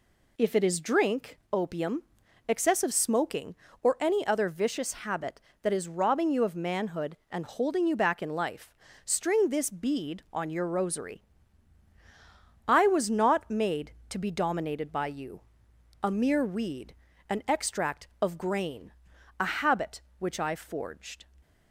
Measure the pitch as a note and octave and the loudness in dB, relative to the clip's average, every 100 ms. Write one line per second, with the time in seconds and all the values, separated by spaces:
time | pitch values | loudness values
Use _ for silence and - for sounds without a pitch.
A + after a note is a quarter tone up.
0 | _ _ _ - A3 F#3 F#3 F3 D#3+ D#4+ | _ _ _ 0 2 4 2 0 2 2
1 | A#3+ B3 - - _ F#3+ F3 E3+ E3 C#4+ | 2 0 -6 -20 _ -2 -2 -2 -2 -4
2 | _ _ _ _ - A3+ - F#4+ D#4 - | _ _ _ _ -4 2 2 2 0 0
3 | - A3+ - D#3 - - - - A#3+ C4 | 2 2 0 -4 -8 -18 -20 0 0 2
4 | D#4 G4+ - G#3+ G3 D#3+ A3 - B3+ - | 2 2 2 0 0 0 -2 0 -6 -6
5 | G#3+ F3+ C#3+ - _ _ G#3 G3 F3 E3 | -6 -4 -6 -10 _ _ 0 0 -2 0
6 | G3 C4+ E4 C4 A3 E3+ F3 F#3 G#3 E3 | 2 4 2 2 2 0 -2 -2 -2 -4
7 | D3+ D#3+ _ F3+ D#3 - C4 F#4 E4+ C4+ | -6 -8 _ -8 -8 -2 0 2 0 2
8 | F#3 F3 D#3 D#3 D#3+ - - _ - - | 2 0 -4 -2 -4 -6 -20 _ -20 -20
9 | - - D#4+ A4 F#4 C#4+ - F#3 A3+ C#4+ | -6 -4 2 2 4 2 -2 -4 -2 -2
10 | D3 F#3 _ D#3+ D#3+ E3 F3 F3+ F#3 D#3+ | -4 -10 _ -6 -4 -4 -2 0 -2 -4
11 | F#2 - _ _ _ _ _ - _ _ | -10 -14 _ _ _ _ _ -20 _ _
12 | - - - - - _ - C4+ G4+ F4+ | -20 -20 -20 -20 -20 _ 4 6 6 4
13 | G#3+ A3 A3+ D#4+ - A3 G#3+ D3+ D3+ - | 2 4 4 4 0 -2 0 -2 -6 -16
14 | - G3 G3 E3+ E3+ E3+ D#3 D3 D3+ D#3 | -10 -6 -4 -2 0 0 -4 -4 -4 -4
15 | D3 C#3+ C3 F#2 _ _ _ _ _ _ | -4 -6 -12 -14 _ _ _ _ _ _
16 | G3+ G3 B3+ D4 A#3 F#3 G#3+ C3 - - | -2 2 2 4 2 -2 -4 -6 -12 -20
17 | _ _ - G3+ - D#4 - - D#3 - | _ _ -6 -4 0 0 0 -2 -4 -4
18 | - _ G3 E3+ F#3 G3 F3 A#2+ - - | -18 _ -2 0 -2 -2 -2 -6 -16 -20
19 | - - - - F#3 - D4+ A#3 C#3 - | -20 -20 -20 -6 -4 0 2 2 0 -8
20 | _ _ F#3 - D#3 D#3+ - D#3 F2 D#2 | _ _ -6 -2 -4 -4 -6 -6 -6 -10
21 | - - - - _ _ _ | -16 -18 -20 -20 _ _ _